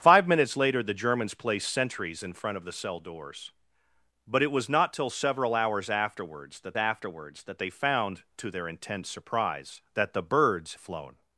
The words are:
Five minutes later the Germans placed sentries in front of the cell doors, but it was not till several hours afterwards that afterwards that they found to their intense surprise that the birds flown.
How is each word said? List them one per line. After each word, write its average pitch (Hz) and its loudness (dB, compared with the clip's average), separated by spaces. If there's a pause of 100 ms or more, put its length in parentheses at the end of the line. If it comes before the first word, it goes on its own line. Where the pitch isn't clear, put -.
Five 180 10
minutes 156 4
later 135 2
the 104 -2
Germans 117 0
placed 107 -2
sentries 101 -4
in 90 -8
front 104 -6
of 87 -8
the 87 -8
cell 90 -6
doors, 82 -14 (760)
but 123 2
it 147 2
was 131 0
not 156 4
till 131 -2
several 131 0
hours 110 0
afterwards 90 -4
that 92 -10
afterwards 90 -4
that - -12
they 92 -4
found 113 -2 (160)
to 104 -8
their 87 -6
intense 87 -8
surprise 82 -4 (120)
that 104 0
the 95 -2
birds 101 2
flown. 73 -12 (200)